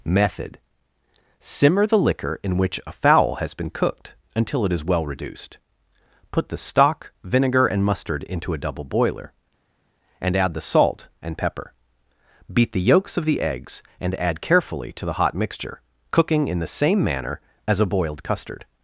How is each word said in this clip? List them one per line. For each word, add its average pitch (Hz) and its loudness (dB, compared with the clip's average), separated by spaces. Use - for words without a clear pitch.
Method. 95 0
Simmer 185 4
the 220 2
liquor 87 0
in 92 0
which 92 0
a - -10
fowl 143 4
has - -4
been - -6
cooked, - -4
until 113 0
it 90 2
is 80 -2
well 85 0
reduced. 71 -10
Put - -2
the - -4
stock, - 2
vinegar 131 2
and 98 0
mustard 92 -2
into 87 -4
a 78 -2
double 73 -6
boiler, 73 -2
and 92 0
add 92 2
the 80 -4
salt - 0
and 82 -6
pepper. - -6
Beat 117 2
the 92 2
yolks 180 4
of 156 -4
the 156 0
eggs 65 -4
and 90 -4
add 85 -2
carefully 78 0
to - -8
the 82 -2
hot 82 0
mixture, - -6
cooking 151 2
in 87 -2
the 82 -2
same 175 2
manner 69 -2
as 98 2
a 107 4
boiled 87 -2
custard. - -6